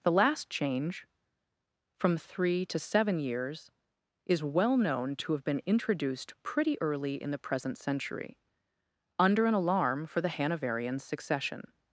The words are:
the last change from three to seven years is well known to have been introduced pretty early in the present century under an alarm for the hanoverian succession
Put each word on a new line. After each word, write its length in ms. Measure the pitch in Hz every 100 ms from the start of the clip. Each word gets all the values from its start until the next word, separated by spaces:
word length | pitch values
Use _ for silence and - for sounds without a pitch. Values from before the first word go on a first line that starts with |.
the 80 | 180
last 380 | 175 247 302 -
change 560 | - 143 127 156 - - _ _ _ _ _ _ _ _
from 220 | _ 185 165
three 480 | - - 180 180 185
to 120 | 156
seven 400 | - 214 208 170
years 500 | 139 120 127 156 - _ _ _ _ _
is 180 | - 175
well 320 | 147 156 226
known 400 | 262 190 127 131 139
to 160 | -
have 100 | 151
been 180 | 151 143 -
introduced 680 | 226 - 185 139 131 - -
pretty 400 | - - 311 285
early 400 | 156 143 139 139
in 80 | 143
the 80 | 143
present 400 | - 131 131 -
century 600 | - 139 - - - - _ _ _ _ _ _ _ -
under 260 | 185 208
an 80 | 226
alarm 540 | 214 175 190 135 135
for 160 | 156 -
the 80 | 170
hanoverian 720 | - 147 170 127 117 120 135
succession 720 | - 151 - 143 - - - _ _